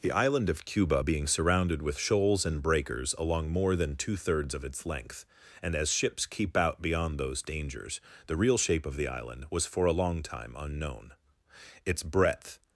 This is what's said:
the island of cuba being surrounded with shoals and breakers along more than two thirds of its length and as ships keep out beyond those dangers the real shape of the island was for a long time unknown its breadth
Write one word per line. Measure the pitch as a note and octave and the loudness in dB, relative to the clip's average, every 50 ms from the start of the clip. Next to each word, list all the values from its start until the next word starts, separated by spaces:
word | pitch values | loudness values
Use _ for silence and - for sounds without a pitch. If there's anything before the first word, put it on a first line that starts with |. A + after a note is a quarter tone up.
the | - - | 0 2
island | C2 G2 A#2+ C3+ C#3+ C#3 A2 F2 | 2 4 4 4 2 2 2 2
of | D#2+ - - | 0 -2 -4
cuba | - - G#2 F#2+ D#2 D#2 C2+ | -4 0 2 4 4 4 2
being | C2+ D2 D#2+ D2 C#2+ | 4 2 0 0 0
surrounded | D2 - - D#2+ F2 F2+ F#2 F2+ F2 E2 C#2+ D2 | 0 0 2 4 4 4 4 4 2 0 0 -2
with | D2 C#2+ - | -4 -4 -2
shoals | - - A2 G2+ G2 G2+ G#2 F#2+ - | 0 2 2 4 4 4 4 2 2
and | E2+ D#2+ D2 C2+ | -2 -2 0 2
breakers | E2 D#2+ D#2 C#2+ - B1 B1 C#2 C#2+ - - | 2 2 2 2 -2 -6 -6 -4 -4 -4 -2
along | E2 E2 E2 E2 D#2+ D#2+ | -2 0 0 -2 -2 -2
more | E2 F2+ F#2+ F#2+ F#2 | 0 2 2 2 2
than | E2+ E2+ D2 C#2 | 2 0 -2 -2
two | - - - G#2 | -6 -4 -4 -4
thirds | F2+ - F#2+ E2 D#2 D2 C2+ C#2 | -2 0 0 0 0 0 -4 -6
of | C#2+ C#2 | -6 -6
its | C2 C2 - - | -8 -10 -8 -6
length | E2+ D#2 C2 A1 A1 - - - _ _ - - - - - | -6 -6 -6 -8 -12 -16 -18 -18 _ _ -20 -20 -20 -18 -8
and | - F2 E2 | -6 -4 -2
as | D2+ D2+ - | 0 0 0
ships | - - - A#2+ - - - | 0 0 0 -2 -2 -4 -6
keep | - - - G#2 E2+ - | -6 -2 -2 -2 2 2
out | F#2+ E2+ E2 - - | 2 2 2 0 -2
beyond | E2 E2 D#2+ E2 E2 D#2+ D2+ C#2 | -2 0 0 0 0 -2 -2 -4
those | C2+ C2 C2+ - - | -4 -4 -4 -6 -6
dangers | - D#2 D2+ D2 C#2 C#2 A1+ G1+ - - - _ - - - - | -6 -6 -6 -6 -6 -8 -10 -10 -10 -12 -12 _ -20 -20 -20 -8
the | - D#2+ | -4 0
real | D#2+ G#2+ B2+ B2 | 2 4 4 4
shape | A2+ - - F2 D#2 - | 4 4 2 2 0 0
of | D2 C2+ | -4 -4
the | D2 D2 C2 | -2 -4 -4
island | B1 A#1+ A#1+ A#1+ A#1+ B1+ C#2+ - | -4 -8 -8 -10 -10 -12 -10 -4
was | E2+ E2+ - | -2 -2 -2
for | - - F#2 F#2 | -2 0 2 4
a | F2 E2 | 4 4
long | F2+ F#2 F2+ E2+ D#2+ | 4 2 2 0 -2
time | D2 - - A#1+ A1+ A#1+ A#1+ | -4 -6 -10 -10 -10 -12 -10
unknown | C2+ D2+ D2 D2 D2+ D#2 D2 B1 G#1 G#1 - - _ _ _ _ _ _ _ - - - - - - _ | -10 -8 -6 -4 -4 -4 -6 -6 -8 -14 -20 -20 _ _ _ _ _ _ _ -20 -20 -20 -20 -20 -8 _
its | F#2+ F2+ - - | -4 -2 -2 -4
breadth | E2 D#2 F#2+ F#2 E2 - - - - - - _ _ _ | 2 4 6 6 6 4 0 -10 -18 -18 -18 _ _ _